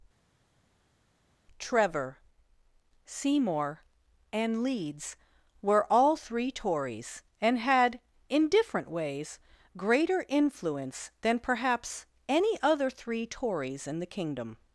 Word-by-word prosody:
Trevor, 155 - 0 0.9
Seymour 175 - -1 0.5
and 225 +1 0
Leeds 170 - -4 0.5
were 210 +1 +4
all 275 +8 +7
three 240 -3 -4
Tories, 140 - -4 0.2
and 230 +3 +4
had, 250 -1 +4 0.3
in 305 +4 +4
different 430 +5 +2
ways, 155 -3 -6 0.4
greater 295 - +2
influence 165 - -1
than 230 +2 +2
perhaps 245 0 -1 0.2
any 370 - +3
other 280 -1 +4
three 230 -3 -5
Tories 145 - -5
in 150 +4 -5
the 175 - -5
kingdom. 140 - -7
230 Hz, 100 wpm, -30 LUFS, -, 0.9 s, all